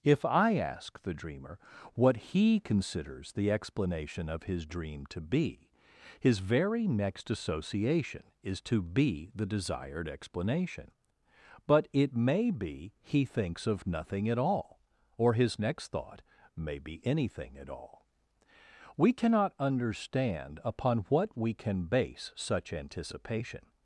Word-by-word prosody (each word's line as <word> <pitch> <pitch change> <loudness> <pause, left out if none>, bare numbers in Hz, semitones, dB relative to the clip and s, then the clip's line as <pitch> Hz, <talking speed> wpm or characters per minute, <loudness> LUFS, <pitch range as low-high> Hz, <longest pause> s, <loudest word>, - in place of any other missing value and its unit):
If 145 -1 +6
I 225 -1 +6
ask 170 - -4
the - - -4
dreamer 70 -4 -12 0.3
what 130 0 +6
he 210 - +4
considers 95 - -3
the 100 0 +1
explanation 90 -6 -3
of 80 0 -6
his 90 -4 -4
dream 75 -3 -8
to 90 - -10
be, 80 - -1 0.5
his 125 -6 +5
very 190 - +2
next 100 - -1
association 110 - -1 0.2
is 95 0 -5
to 115 -4 +1
be 90 - +1
the 110 +2 -2
desired 100 -3 -4
explanation? 135 - -3 0.8
But 150 +1 +7
it 140 -2 +3
may 135 - +3
be 90 - -6
he 145 -2 +2
thinks 95 -8 -3
of 105 -4 -1
nothing 95 +4 -3
at 120 +1 +1
all, 125 - 0 0.4
or 120 +1 +5
his 120 -1 +3
next 110 +1 -2
thought - - -8 0.3
may 75 -3 -6
be 80 +4 -13
anything 125 - -1
at 70 -1 -15
all. - - -14 0.9
We 185 - +7
cannot 225 -6 +4
understand 120 - -1
upon 115 +2 +1
what 155 - +2
we 115 0 0
can 100 -3 -3
base 60 -6 -1
such - - -3
anticipation. 110 +10 -7
110 Hz, 135 wpm, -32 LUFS, 85-135 Hz, 0.9 s, But